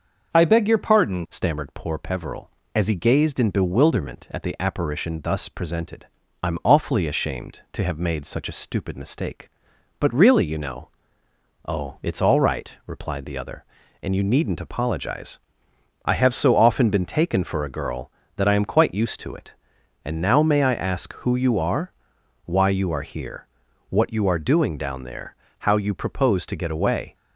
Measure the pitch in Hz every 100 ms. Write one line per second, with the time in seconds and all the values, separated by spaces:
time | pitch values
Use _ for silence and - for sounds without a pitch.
0 | _ _ _ 165 165 226 208 220 - 214
1 | 135 92 85 - 90 76 73 - 82 78
2 | - 92 82 53 - _ _ 110 98 92
3 | 117 143 156 131 113 98 92 95 156 110
4 | 67 - - - 92 - 95 - 82 73
5 | 85 80 80 95 - - 82 82 85 -
6 | - _ _ _ 87 82 104 151 - 120
7 | 78 - - 64 52 - _ - 90 78
8 | 87 78 73 - - - - 110 - 65
9 | 69 - 85 - - _ _ _ _ _
10 | 143 123 220 240 80 78 71 62 - _
11 | _ _ _ _ _ _ - 80 69 -
12 | 85 - 95 143 120 64 - - - 80
13 | - 71 69 67 65 - _ _ _ _
14 | - 95 98 131 127 82 80 - 123 78
15 | 55 - - - _ _ _ _ _ _
16 | - 82 127 123 139 98 117 - 117 95
17 | 87 - 170 101 85 80 71 76 69 62
18 | 64 _ _ - 98 101 104 - 165 98
19 | 113 - - 58 - - _ _ _ _
20 | 73 80 92 127 156 147 135 123 95 92
21 | - - 123 123 127 104 82 117 185 _
22 | _ _ _ _ - 90 95 98 92 76
23 | - 78 64 50 _ _ _ _ _ 95
24 | - 110 98 87 76 165 123 73 69 65
25 | 64 57 50 _ _ _ - 104 101 95
26 | 110 - 131 95 - 85 85 80 104 104
27 | - _ _